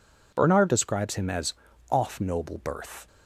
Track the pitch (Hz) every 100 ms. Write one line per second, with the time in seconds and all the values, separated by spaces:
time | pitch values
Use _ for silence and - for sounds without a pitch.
0 | _ _ _ - 147 190 196 120 - 101
1 | 104 - 92 87 - - _ _ _ 139
2 | 120 - 95 85 80 85 - - - -
3 | - _